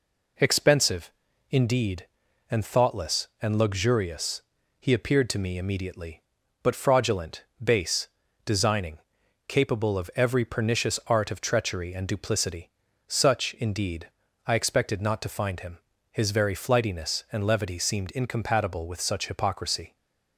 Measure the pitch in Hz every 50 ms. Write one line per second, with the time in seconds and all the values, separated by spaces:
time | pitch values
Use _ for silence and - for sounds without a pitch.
0 | _ _ _ _ _ _ _ - 143 - - - - 147 147 139 - - 95 87
1 | - - _ _ _ _ _ _ _ _ - 135 123 110 123 127 117 101 92 85
2 | - _ _ _ _ _ _ _ _ _ 117 110 101 - - 127 123 123 - 101
3 | 82 78 - - - _ _ _ - 107 107 107 113 107 98 92 90 120 123 113
4 | 95 85 80 - - - - - _ _ _ _ _ _ _ _ - 139 123 110
5 | - - 143 139 127 107 - 104 95 90 90 92 90 98 101 90 92 90 - -
6 | 85 82 80 _ _ _ _ _ _ _ _ _ _ 127 117 - - 143 131 131
7 | 117 - 107 92 82 80 - - _ _ _ _ 117 117 120 104 87 - - -
8 | - _ _ _ _ _ _ _ _ - 107 95 107 110 107 107 90 80 78 -
9 | _ _ _ _ _ _ _ _ _ - - 139 139 - 131 110 113 107 101 95
10 | 90 - - - 123 120 127 127 113 - - - 110 110 117 - - 110 - -
11 | _ - 117 110 104 - 104 - - - - 113 - - - 92 87 87 92 92
12 | 95 90 107 92 - - 110 - - 95 85 82 - _ _ _ _ _ _ _
13 | _ _ - - - 143 123 - - - - - 123 110 98 104 104 92 85 80
14 | - - _ _ _ _ _ _ _ - 117 113 - - - 131 117 - 113 90
15 | 104 107 110 - - 104 - - 104 98 92 - - 87 85 - _ _ _ _
16 | _ _ _ - 113 101 101 110 104 101 95 - - - 127 123 113 107 90 85
17 | 78 - - - - _ - 107 101 104 107 92 104 92 90 87 - - 110 101
18 | 95 92 - 131 127 113 - 117 104 - 113 110 98 92 90 85 82 85 87 -
19 | - - 107 95 - - 90 - 107 98 92 - 90 - - - 85 - _ _
20 | _ _ _ _ _ _ _